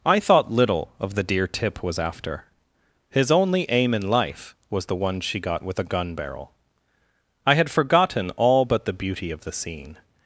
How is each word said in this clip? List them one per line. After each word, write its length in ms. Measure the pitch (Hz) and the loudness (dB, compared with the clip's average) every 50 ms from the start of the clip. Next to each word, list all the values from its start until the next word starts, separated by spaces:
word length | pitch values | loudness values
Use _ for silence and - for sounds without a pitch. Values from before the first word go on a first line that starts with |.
| _ | _
I 140 | 156 185 214 | 2 2 2
thought 320 | - - 190 160 - - | 4 6 6 4 4 2
little 420 | 113 117 123 107 92 80 - - _ _ | 2 2 2 2 2 -2 -4 -8 _ _
of 140 | 107 98 98 | -8 -4 -2
the 100 | 101 95 | -4 -2
deer 240 | - 98 92 95 | 0 0 0 0
Tip 360 | 90 - - 117 104 - - - | -2 -2 -4 -4 -4 -4 -4 -6
was 160 | 90 80 - | -4 -4 -2
after. 460 | 82 82 - - - 82 76 - - _ _ _ _ _ _ _ _ _ _ _ _ _ | -4 -4 -6 -8 -8 -8 -8 -8 -12 _ _ _ _ _ _ _ _ _ _ _ _ _
His 180 | - 135 135 123 | 0 0 2 4
only 360 | 156 180 190 190 185 185 170 - | 4 2 4 2 0 -2 0 0
aim 240 | 120 123 127 123 120 | 0 2 2 2 0
in 160 | 104 95 98 | -2 0 0
life 460 | 110 123 104 71 - - - - _ _ _ _ | 0 0 0 -2 -6 -14 -18 -20 _ _ _ _
was 180 | 107 95 - | -6 -6 -2
the 80 | - 95 | -2 -2
one 260 | 90 98 95 92 92 | -2 -2 -2 -2 -4
she 180 | - - - 101 | -6 -6 -6 -6
got 220 | 85 90 85 76 | -4 -4 -4 -4
with 160 | 71 92 90 | -4 -4 -4
a 60 | - 92 | -4 -4
gun 320 | - 98 90 87 87 82 | -2 -2 -2 -2 -4 -6
barrel. 380 | 76 76 69 65 65 69 - _ _ _ _ _ _ _ _ _ _ _ _ _ _ _ _ _ _ _ | -8 -8 -8 -10 -12 -14 -16 _ _ _ _ _ _ _ _ _ _ _ _ _ _ _ _ _ _ _
I 80 | 135 143 | 4 4
had 160 | 160 165 147 | 4 4 2
forgotten 640 | - 160 147 135 165 170 185 - - 120 92 90 | 2 0 2 4 4 4 4 4 0 -2 -2 -2
all 340 | - - 113 123 131 135 131 | 0 2 4 4 6 4 4
but 200 | 120 117 110 - | 2 0 0 0
the 80 | - 95 | -4 -6
beauty 360 | 92 98 95 92 - 95 85 | -4 -4 -4 -4 -4 -6 -8
of 120 | 80 78 | -8 -8
the 100 | - 120 | -8 -10
scene. 460 | - - - 87 82 73 69 71 78 - _ _ _ _ _ | -8 -8 -8 -8 -10 -10 -14 -16 -18 -20 _ _ _ _ _